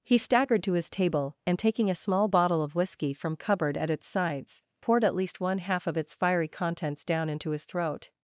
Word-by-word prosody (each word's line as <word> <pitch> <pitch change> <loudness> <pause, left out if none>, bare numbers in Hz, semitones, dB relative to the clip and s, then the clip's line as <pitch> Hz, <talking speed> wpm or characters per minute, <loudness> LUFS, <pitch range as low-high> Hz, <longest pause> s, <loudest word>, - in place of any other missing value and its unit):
He 245 - +5
staggered 240 -3 +3
to 190 -1 0
his 170 -1 0
table, 150 -7 0
and 180 0 +1
taking 220 -2 +2
a - - -1
small 195 +4 +2
bottle 175 -4 +4
of 150 +1 -6
whiskey 175 -5 -1
from 160 +3 -5
cupboard 160 -8 0
at 160 - -1
its 155 - -3
sides, 170 -8 -3 0.2
poured 235 0 +3
at 210 - +4
least 185 0 -3
one 185 +1 0
half 180 -1 -2
of 165 - -2
its 155 - -3
fiery 180 -3 +2
contents 165 -3 -4
down 160 -2 -1
into 155 +1 -4
his 150 0 -4
throat. 170 -4 -4
175 Hz, 215 wpm, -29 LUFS, 155-190 Hz, 0.2 s, He